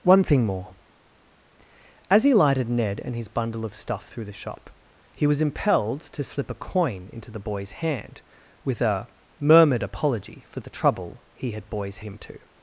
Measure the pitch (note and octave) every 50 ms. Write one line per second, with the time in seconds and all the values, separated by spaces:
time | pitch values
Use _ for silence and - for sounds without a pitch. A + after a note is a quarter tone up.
0 | _ F3 F#3 G3 F#3+ - D3+ C3 A#2 G#2 F#2+ F#2 F#2 - - _ _ _ _ _
1 | _ _ _ _ _ _ _ _ _ _ _ _ - _ _ _ _ - _ _
2 | _ _ F#3 A3 G#3+ C#4+ C4+ G3+ D#3 C#3 C#3 C3 B2 A2+ A#2+ A#2+ A2+ G2+ G2+ -
3 | - B2+ A#2+ A#2 A2+ - - A#2+ A2+ A#2 A2 A2+ A2 G#2+ - - - - A2 G2+
4 | - - - B2 A2 G2+ G2 - - - - - _ - - _ _ _ _ _
5 | _ _ _ - D3 D3 D3 C#3 D#3 D3 D3 - - G#3 F#3+ C3 G#2 G#2+ B2+ E3
6 | - - - - C3+ - - - C3 - A#2 - - - - F#3 F3 C3 G2+ F#2
7 | F2+ - - A#2 - - G#2+ G#2+ G#2 A2 G#2 G2+ G2 - - - E3 E3 D3 A2
8 | - - - - _ _ _ _ _ _ _ _ _ C#3 A#2+ - B2+ A2 G2+ F#2+
9 | A2 - _ _ _ _ _ _ D3 D3 D#3+ E3 E3 D3 C3 A2+ G#2 G2 - -
10 | - D3 B2 G#2 - - - - _ _ - B2+ - - - - - D3 A#2 A2+
11 | F2+ F2 - - _ _ _ - - A#2+ G#2 G#2+ G2+ - A2+ G#2 G2+ G2 F#2+ -
12 | G#2 G#2 G2 - - - G2+ - _ _ _ _